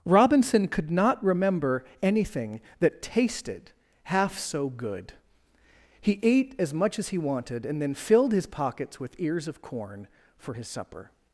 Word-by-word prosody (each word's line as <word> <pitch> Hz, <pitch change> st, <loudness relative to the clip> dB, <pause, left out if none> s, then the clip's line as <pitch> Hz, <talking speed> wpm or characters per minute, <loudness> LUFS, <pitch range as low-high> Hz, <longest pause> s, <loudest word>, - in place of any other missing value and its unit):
Robinson 230 Hz, +2 st, +6 dB
could 155 Hz, -, -3 dB
not 205 Hz, +9 st, +3 dB
remember 180 Hz, -9 st, +1 dB, 0.2 s
anything 160 Hz, -, -1 dB, 0.2 s
that 165 Hz, -, +2 dB
tasted 235 Hz, +1 st, -2 dB, 0.3 s
half 195 Hz, 0 st, 0 dB
so 145 Hz, -7 st, -3 dB
good. 115 Hz, -7 st, -9 dB, 0.9 s
He 205 Hz, -1 st, 0 dB
ate 265 Hz, +3 st, +4 dB
as 170 Hz, -5 st, -2 dB
much 205 Hz, +6 st, 0 dB
as 210 Hz, -, -4 dB
he 190 Hz, -, -3 dB
wanted 125 Hz, -6 st, -4 dB
and 150 Hz, 0 st, -4 dB
then 140 Hz, -1 st, -2 dB
filled 225 Hz, -, +4 dB
his 185 Hz, -5 st, +1 dB
pockets 135 Hz, -3 st, -6 dB
with 130 Hz, -2 st, -10 dB
ears 165 Hz, -1 st, -3 dB
of 155 Hz, -, -10 dB
corn 100 Hz, -5 st, -11 dB, 0.3 s
for -, -, -11 dB
his -, -, -11 dB
supper. -, -, -12 dB
175 Hz, 155 wpm, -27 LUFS, 135-210 Hz, 0.9 s, Robinson